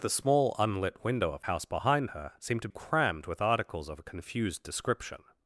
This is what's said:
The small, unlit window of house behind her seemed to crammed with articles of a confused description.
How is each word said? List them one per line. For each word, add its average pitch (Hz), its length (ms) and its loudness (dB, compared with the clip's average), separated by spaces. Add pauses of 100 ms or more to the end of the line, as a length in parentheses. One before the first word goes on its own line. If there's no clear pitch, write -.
The 110 80 0
small, 139 480 4
unlit 98 460 0
window 107 280 2
of 71 120 -10
house 87 220 -2
behind 123 460 2
her 73 320 -10
seemed 117 200 -2
to 113 80 -8
crammed 104 600 0
with 87 160 -4
articles 104 480 0
of 76 80 -8
a - 40 -18
confused 92 600 -4
description. - 580 -4 (240)